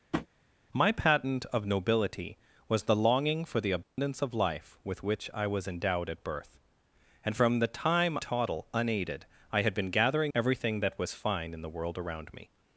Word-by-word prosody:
My 210 - +5
patent 135 - +3
of 115 -4 -1
nobility 100 +1 0 0.3
was 110 -2 +2
the 110 - +4
longing 135 +9 +3
for 140 -8 -2
the 100 -3 0
abundance 130 +10 -4
of 135 -3 -1
life 95 -9 -2
with - - -6
which 105 +1 -2
I 105 -2 -2
was 100 -2 -2
endowed 90 -1 -1
at 80 0 -7
birth; - - -8 0.7
and 110 0 -1
from 120 0 +4
the 115 - +4
time 165 +6 +2
toddle 120 -1 -2
unaided 115 -5 -1 0.2
I 105 - +4
had 100 -2 +1
been 95 -3 -1
gathering 145 +8 +3
everything 120 -3 +1
that 95 -2 -1
was - - -3
fine 85 -6 -3
in 80 - -11
the 80 - -7
world 85 +1 -5
around 85 -3 -7
me. - - -16
110 Hz, 180 wpm, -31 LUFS, 95-125 Hz, 0.7 s, My